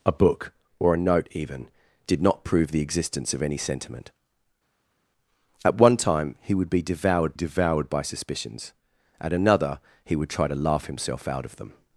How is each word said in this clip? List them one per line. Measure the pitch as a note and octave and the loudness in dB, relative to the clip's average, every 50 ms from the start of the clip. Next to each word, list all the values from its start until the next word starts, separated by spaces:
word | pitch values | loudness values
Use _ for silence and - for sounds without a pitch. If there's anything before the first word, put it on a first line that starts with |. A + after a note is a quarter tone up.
| _ | _
A | F#2+ | 0
book, | D#2+ - G2 E2+ - - - - _ _ _ _ _ _ | 2 6 4 4 4 2 -8 -16 _ _ _ _ _ _
or | F2 F2 E2 | 2 2 2
a | |
note, | E2+ F2+ F2+ F2 E2+ D#2 - | 2 2 2 2 2 0 -2
even, | - D#2 D2+ C#2+ C2+ C2 A#1+ - _ _ _ _ _ _ _ | -8 -8 -8 -6 -8 -14 -14 -16 _ _ _ _ _ _ _
did | - F#2 C#2+ | -4 -2 2
not | F2 G2 - - _ | 2 2 2 2 _
prove | - - E2+ E2 D2 | 0 2 2 2 2
the | D#2 D#2 | 0 -2
existence | D2+ C#2+ D#2+ E2+ D#2+ - - C#2+ B1+ - - | -2 -2 -2 -4 -4 -4 -6 -8 -6 -6 -4
of | C2+ D2+ | -4 -4
any | D2 D2 | -4 -4
sentiment. | C#2+ - - C2+ C2+ - - A#1+ A#1+ - - _ _ _ _ _ _ _ _ _ _ _ _ _ _ _ _ _ _ _ _ _ _ _ _ _ _ _ _ _ _ - | -4 -4 -6 -6 -6 -8 -12 -14 -14 -16 -20 _ _ _ _ _ _ _ _ _ _ _ _ _ _ _ _ _ _ _ _ _ _ _ _ _ _ _ _ _ _ -2
At | E2+ F#2 G2+ | -2 6 8
one | A#2 A#2+ B2 | 8 8 8
time | A2+ - G2+ D#2+ D#2 D2+ C#2+ B1 _ | 6 2 0 0 0 -2 -4 -8 _
he | _ - G2+ | _ -2 0
would | F#2+ F#2 D#2+ | 0 0 0
be | F#2+ F2 | 0 -2
devoured | D#2+ - F2+ D#2+ - G2 F2+ F2 E2 D#2 - | 0 -2 -6 0 0 2 2 2 0 -2 -2
devoured | - F2 D#2 C#2+ F#2 F2 E2 E2 D2+ C#2+ | -4 -6 -4 0 0 2 2 2 0 -2
by | - D2 C#2+ | -2 -4 -4
suspicions, | C#2+ - - - - - C#2 - - A1+ G#1+ A#1 - - _ _ _ _ _ _ _ _ _ _ | -4 -6 -10 -10 -8 -8 -8 -8 -8 -10 -12 -14 -16 -18 _ _ _ _ _ _ _ _ _ _
at | - E2 | -4 -2
another | E2+ F2+ F#2+ G#2+ G#2 E2 D2+ C#2 C#2+ - _ _ _ _ _ | 0 2 4 4 4 4 2 -2 -4 -8 _ _ _ _ _
he | - E2+ | -4 -2
would | D2+ D2+ D2 | -2 -2 -4
try | - - D#2 | -2 -2 -2
to | C#2 C#2+ | 0 0
laugh | C#2 D2 D#2 D2+ D2+ - | -2 0 0 0 0 -2
himself | - C#2 B1 - - B1+ C2 - | -8 -10 -8 -6 -8 -8 -6 -6
out | D2+ C2+ C2 B1 | -6 -6 -6 -8
of | A#1 - | -10 -14
them. | - G1+ G#1 - _ _ _ _ | -14 -18 -18 -18 _ _ _ _